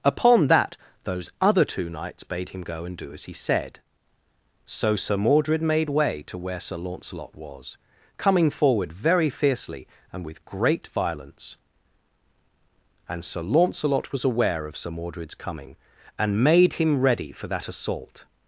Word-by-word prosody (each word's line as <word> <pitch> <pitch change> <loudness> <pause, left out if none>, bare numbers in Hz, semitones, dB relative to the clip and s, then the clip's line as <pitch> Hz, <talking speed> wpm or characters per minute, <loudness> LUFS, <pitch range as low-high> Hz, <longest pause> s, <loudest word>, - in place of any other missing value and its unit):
Upon 190 - +6
that - - +4 0.3
those 90 -2 -5
other 195 -1 +5
two 85 - -4
knights 85 -2 -8
bade 90 +1 -6
him 95 - -9
go 85 -1 -7
and 90 0 -8
do - - -10
as - - -6
he - - -11
said. - - -2 0.9
So 110 -1 +1
Sir 100 0 0
Mordred 150 +9 +3
made 155 -1 +1
way 145 - 0
to - - -8
where 90 0 -6
Sir 85 - -4
Launcelot 90 +1 -8
was, 70 -4 -11 0.4
coming 180 -6 +4
forward 110 - +1
very 160 - +2
fiercely 135 -1 -2 0.3
and 90 -1 -8
with 80 +1 -13
great - - 0
violence, 75 -5 -5 1.5
and 85 -1 -4
Sir 85 - -1
Launcelot 145 - +1
was 135 - -1
aware 110 - +1
of 75 - -10
Sir 85 - -5
Mordred's 85 -1 -7
coming 70 -8 -10 0.4
and 105 +1 +1
made 175 +5 +6
him 155 -5 +2
ready 130 -3 +1
for - - -10
that - - -4
assault. - - -3
105 Hz, 155 wpm, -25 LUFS, -, 1.5 s, Upon